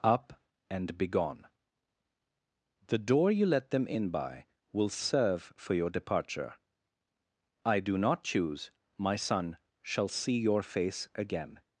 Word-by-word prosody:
Up - - +3 0.3
and 90 -3 -5
begone. 90 0 0 1.4
The 115 - +2
door 130 - +5
you 210 0 +5
let 135 -7 +3
them 130 -2 +2
in 110 -5 -1
by - - -5 0.3
will 105 0 +2
serve 90 -3 +1
for - - -2
your 85 0 +1
departure. - - -2 1.1
I 110 -4 +4
do 95 0 0
not 110 +4 +3
choose 75 -5 -1 0.3
my 100 0 +1
son 85 -4 -1 0.3
shall 100 - 0
see 120 +5 0
your 105 -2 +3
face 95 0 -2
again." - - -5
100 Hz, 130 wpm, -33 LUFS, 90-115 Hz, 1.4 s, door